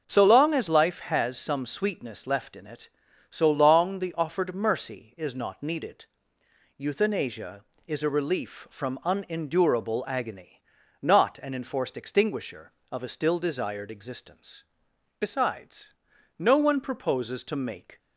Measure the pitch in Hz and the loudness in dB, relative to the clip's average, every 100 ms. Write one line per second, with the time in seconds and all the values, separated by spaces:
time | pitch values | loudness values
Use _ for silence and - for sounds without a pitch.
0 | - 202 196 240 302 294 196 156 165 - | 2 6 8 8 6 2 2 4 2 -2
1 | - 151 120 127 - 143 123 - 202 185 | -2 0 0 -2 -2 -2 -2 -2 -2 -4
2 | 120 101 131 135 - 95 95 117 - _ | -10 -8 -2 -4 -4 -18 -18 -18 -18 _
3 | _ _ _ - 160 147 147 165 180 196 | _ _ _ 2 2 6 8 8 4 -4
4 | 180 - 160 - 180 180 214 170 - 98 | -6 -2 -4 -2 -6 -2 0 0 -4 -10
5 | - - 156 127 110 95 147 165 98 - | -16 -8 -6 -4 -6 -6 -6 -6 -8 -12
6 | - _ _ _ _ _ _ _ 143 135 | -20 _ _ _ _ _ _ _ -6 0
7 | 214 202 135 110 92 101 _ _ - 151 | 0 2 -2 -4 -10 -14 _ _ -6 -2
8 | 147 143 143 180 117 - - - 131 131 | 0 0 0 -4 -4 -12 -16 -6 -6 -2
9 | 170 196 190 165 147 165 170 120 107 117 | -2 -2 -4 -6 -2 2 4 2 0 -4
10 | 135 131 113 95 - _ _ _ _ _ | -2 -6 -6 -12 -18 _ _ _ _ _
11 | 143 196 110 - 139 131 123 135 127 123 | 4 4 4 -2 -8 -8 -6 -4 -4 -6
12 | - 196 220 131 - 80 78 _ _ 131 | 0 2 2 -2 -8 -14 -20 _ _ -8
13 | 123 - 160 175 170 127 104 104 104 107 | -6 0 0 0 -2 -2 -4 -6 -10 -12
14 | 107 123 - - - - _ _ _ _ | -10 -10 -12 -16 -14 -14 _ _ _ _
15 | _ _ 208 277 220 139 - - - _ | _ _ -6 -2 -2 -4 -12 -14 -14 _
16 | _ _ _ - 185 285 294 285 269 254 | _ _ _ -2 4 4 4 0 -2 -4
17 | 175 131 113 123 - 143 123 92 - - | -2 -2 -2 -6 -6 -6 -6 -8 -16 -20
18 | _ | _